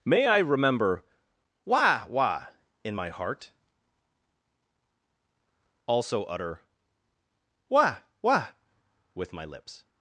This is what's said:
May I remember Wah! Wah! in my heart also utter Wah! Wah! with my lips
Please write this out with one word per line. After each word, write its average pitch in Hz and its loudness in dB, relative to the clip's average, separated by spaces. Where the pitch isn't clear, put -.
May 202 4
I 214 4
remember 131 2
Wah! 196 2
Wah! 117 0
in 104 -6
my 90 -6
heart - -8
also 120 -2
utter 87 -8
Wah! 254 2
Wah! 220 0
with 92 -8
my 80 -12
lips - -18